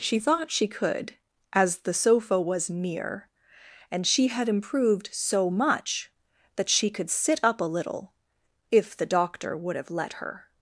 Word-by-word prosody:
She 225 - +1
thought 315 +8 +1
she 220 -9 +2
could, 230 +2 -4 0.4
as 190 -2 +3
the 180 - -3
sofa 225 0 +4
was 180 0 -2
near 175 -1 -6 0.6
and 180 0 -3
she 260 +8 +5
had 245 -1 -3
improved 215 0 0
so 190 -3 +1
much 295 - 0 0.4
that 195 0 -2
she 215 - +5
could 190 -5 -6
sit 310 - +2
up 230 -2 +3
a 165 -2 -2
little 175 +3 -6 0.6
if 220 -3 +3
the - - -3
doctor 175 -1 -1
would 175 +3 -5
have - - -8
let 170 -1 -6
her. - - -10
195 Hz, 165 wpm, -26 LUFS, 180-230 Hz, 0.6 s, she